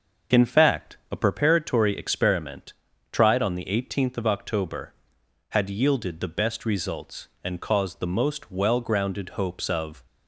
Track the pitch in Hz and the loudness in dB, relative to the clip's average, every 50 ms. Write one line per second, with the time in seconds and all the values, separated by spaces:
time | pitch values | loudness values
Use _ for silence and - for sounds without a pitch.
0 | _ _ _ _ _ _ - 123 123 117 - 156 160 143 87 73 - - - _ | _ _ _ _ _ _ 6 6 6 6 6 6 6 6 4 0 -8 -16 -20 _
1 | _ _ 104 - - 101 92 - 143 151 165 165 156 - - 117 110 104 101 - | _ _ -6 0 0 0 0 2 2 2 2 2 0 0 0 2 2 2 0 -2
2 | 85 - - - 113 107 95 87 78 69 71 - _ - - _ _ _ _ _ | -4 -6 -2 2 2 2 2 0 -2 -8 -12 -14 _ -20 -20 _ _ _ _ _
3 | _ _ - - 113 107 117 127 123 98 90 90 80 - 98 117 123 _ - 143 | _ _ 2 4 4 4 4 2 0 0 -2 -4 -2 -2 -2 -2 -2 _ -2 0
4 | 131 127 - - 107 113 104 - - - - 104 95 82 76 69 69 - _ _ | 0 0 -2 -2 0 0 0 0 -4 -4 -2 -2 -2 -2 -4 -8 -10 -12 _ _
5 | _ _ _ _ _ _ _ _ _ _ - 107 101 98 98 104 127 143 143 123 | _ _ _ _ _ _ _ _ _ _ 0 0 0 0 -2 0 2 2 2 0
6 | 110 92 80 85 92 85 80 - 107 117 - - - 113 104 95 - 98 85 78 | -2 -6 -4 -4 -6 -4 -2 -2 -2 -2 -2 -4 -2 -2 -2 0 -2 -4 -6 -6
7 | 76 _ - - - _ _ _ - 92 90 87 - - 110 101 98 92 - _ | -8 _ -16 -16 -18 _ _ _ -8 -6 -6 -6 -2 0 2 2 2 -2 -4 _
8 | 92 87 90 107 127 147 147 - - _ 92 92 98 107 120 127 117 113 110 101 | -4 -2 0 0 0 -2 -2 -6 -14 _ -2 0 2 2 2 0 0 0 0 0
9 | 98 98 92 101 95 - - - 98 92 87 - - - 90 82 80 78 78 - | 0 -2 -4 -6 -8 -8 -4 -4 -4 -4 -4 -6 -4 -4 -2 -4 -4 -6 -10 -16
10 | - _ _ _ _ | -20 _ _ _ _